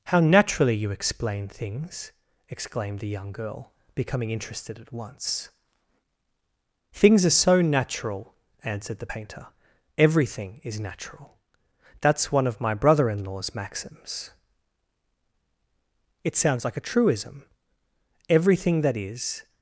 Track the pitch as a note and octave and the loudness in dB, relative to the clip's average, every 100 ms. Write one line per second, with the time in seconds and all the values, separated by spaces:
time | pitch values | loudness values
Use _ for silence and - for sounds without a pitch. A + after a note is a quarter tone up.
0 | - F3 D#3 F#3+ G3+ - C3 G#2+ G#2 G2 | 2 4 6 6 4 2 2 2 -2 -4
1 | - - A2+ G2+ G2 - G#2+ A2+ E3 - | -4 -4 -4 -4 -8 -10 -8 -8 -10 -12
2 | - _ _ _ _ - - B2 G2+ G2+ | -16 _ _ _ _ -12 -8 -6 -6 -6
3 | G#2 G2+ G2 G2 A2 - B2 _ _ - | -6 -8 -8 -8 -8 -10 -16 _ _ -6
4 | A#2+ C3 A2 A2 - A2 - A#2 A2+ A#2 | -4 -2 -2 -4 -6 -12 -12 -14 -12 -12
5 | G#2+ - - - - _ _ _ _ _ | -12 -10 -8 -6 -10 _ _ _ _ _
6 | _ _ _ _ _ _ _ _ _ - | _ _ _ _ _ _ _ _ _ 4
7 | G#3 G#3+ F3 - - F3+ E3 C#3+ B2 - | 6 8 6 4 4 4 4 0 -2 -6
8 | A2 G2 - _ _ _ A2+ G#2 - G#2+ | -6 -8 -12 _ _ _ -8 -6 -8 -10
9 | - A2+ G#2+ - - _ _ _ _ - | -10 -10 -12 -16 -18 _ _ _ _ 2
10 | D#3 D#3+ B2+ - G2 G#2 B2+ G#2+ G2+ - | 4 4 0 -4 -12 -12 -10 -8 -8 -10
11 | - - C#3+ _ _ _ _ _ _ - | -16 -16 -20 _ _ _ _ _ _ 0
12 | D3 D3+ - C#3+ B2+ A2 A2+ G#2+ C#3+ D3+ | 2 2 2 2 2 0 -4 2 4 4
13 | A#2+ G2+ F#2+ F#2+ F#2 - G2 - - - | 2 -2 -6 -8 -8 -8 -10 -10 -14 -18
14 | - - - _ _ _ _ _ _ _ | -14 -14 -14 _ _ _ _ _ _ _
15 | _ _ _ _ _ _ _ _ _ _ | _ _ _ _ _ _ _ _ _ _
16 | _ _ E3+ - D#3+ B2+ A#2+ C#3 - A#3+ | _ _ -6 0 0 0 -4 -8 -2 2
17 | A3+ G#2+ - C#3 - _ _ _ _ _ | 2 0 -6 -16 -20 _ _ _ _ _
18 | _ _ - D#3+ F3+ F3+ F3 E3 D3 A2+ | _ _ 2 4 4 4 2 2 2 -2
19 | F#2+ A#2+ - - - _ | -6 -8 -10 -10 -16 _